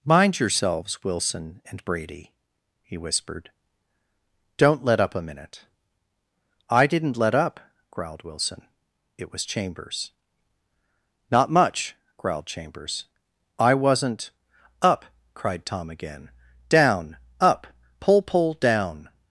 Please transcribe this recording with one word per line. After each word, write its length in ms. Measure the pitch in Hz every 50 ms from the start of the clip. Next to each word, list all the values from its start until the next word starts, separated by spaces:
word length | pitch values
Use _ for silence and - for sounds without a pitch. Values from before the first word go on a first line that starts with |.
| _
"Mind 360 | 135 160 175 196 202 175 -
yourselves, 640 | 123 98 - - 107 92 85 80 82 - - - -
Wilson 580 | 98 90 85 - - - 85 80 80 87 110 _
and 200 | - - 98 _
Brady!" 480 | - 87 82 78 73 76 73 78 _ _ _ _ _ _ _ _ _ _ _
he 160 | _ _ 87
whispered. 540 | 85 82 80 78 - _ - 80 80 - - _ _ _ _ _ _ _ _ _ _ _ _ _ _ _ _ _ _ _ _ _
"Don't 260 | - 143 143 156 135 127
let 160 | 123 113 107
up 140 | 101 - -
a 80 | 95
minute." 440 | 82 80 71 71 73 - - - _ _ _ _ _ _ _ _ _ _ _ _ _ _ _ _ _ _ _ _ _ _
"I 180 | 120 123 139
didn't 300 | 143 170 165 160 147 120
let 180 | 117 113 110 110
up," 240 | 139 165 160 _ - - _ _ _ _ _
growled 320 | - - 85 80 78 - -
Wilson. 440 | 85 78 78 - - - - _ _ _ _ _ _ _ _ _ _ _ -
"It 120 | 92 -
was 140 | - - -
Chambers." 680 | - - 113 98 92 82 - - - - - - - _ _ _ _ _ _ _ _ _ _ _ _ _ _ _ _ _ _ _ _ _ _ _ _
"Not 220 | 120 120 139 143
much!" 440 | 156 175 175 104 - - - - - _ _ _ _
growled 300 | _ - 95 82 76 76
Chambers. 580 | - - 87 82 76 73 73 76 76 - - - _ _ _ _ _ _ _ _ _ _ -
"I 160 | 113 123 135
wasn't" 560 | 135 135 139 135 - 143 127 113 - - - _ _ _ _ _ _ _ _ _ _
"Up!" 240 | - 185 160 - - - _ _ _ _ _
cried 320 | - - 107 92 85 _
Tom 240 | - 104 92 85 80
again. 400 | 82 78 - 78 76 73 71 - _ _ _ _ _ _ _
"Down! 500 | _ - 160 147 131 104 90 80 76 82 - - _ _ _
Up! 280 | 185 180 - - - - _ _ _ _ _ _
Pull, 240 | - - 202 202 196
pull! 320 | - - 175 170 160 156
Down!" 560 | _ - 120 113 107 98 87 78 76 76 - _ _ _ _